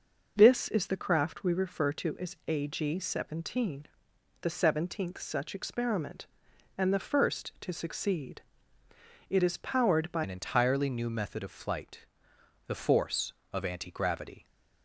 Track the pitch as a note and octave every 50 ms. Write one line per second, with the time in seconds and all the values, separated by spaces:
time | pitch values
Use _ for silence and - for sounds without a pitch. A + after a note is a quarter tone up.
0 | _ _ _ _ _ _ _ G#3 G#3 A#3+ B3+ - - - - G3+ - - F#3+ F#3+
1 | - - F3 D#3 C#3+ E3 - - - F3+ E3+ F3+ F#3+ F3+ - - D3+ C#3+ C#3+ -
2 | - E3 - - F#3 F3 - _ _ - D#3+ D3 C#3+ D3 D3 - D#3 D3 D#3 F#3+
3 | - - - - - _ D#3+ E3 E3 - - B3+ A#3+ F#3 C#3 C#3 D3 - _ _
4 | _ _ _ _ _ _ _ _ - E3 - - - D#3+ - D3+ E3+ F3+ - -
5 | F#3+ F3 F#3 - - - - C#3+ D3 - - F#3+ - - - A#3+ A#3+ B3 A3 F3+
6 | D3 C3 - - - _ _ _ _ _ _ - _ _ _ - F#3+ F#3+ G3 F#3+
7 | - - - C#4+ - G#2+ - - - - _ - - - E3+ - - E3 - -
8 | - G#3 F#3+ D#3+ C3+ C#3 D#3 - _ _ _ _ _ _ - - _ - - -
9 | - - - - - _ F#3+ F#3+ F3 F3 - - - - - C4 B3 G#3+ E3 D#3+
10 | D#3+ - - E3 D#3 F#2+ F#2 F#2 - - - B2+ B2 B2+ C3+ C#3 C#3+ C#3 B2+ A#2+
11 | A#2+ A#2 A2+ A2+ G#2 - - G#2+ G2+ F#2 - - - - F2+ D#2+ - _ - -
12 | - _ _ _ _ _ _ _ _ _ _ _ _ - - - - - C#3 A2
13 | - - - - - - - _ _ _ - F#2+ F2+ F2+ F2+ F2 - F#2 - -
14 | G2 F2+ E2+ - D#2+ - - - _ _ _ _ _ _ _ _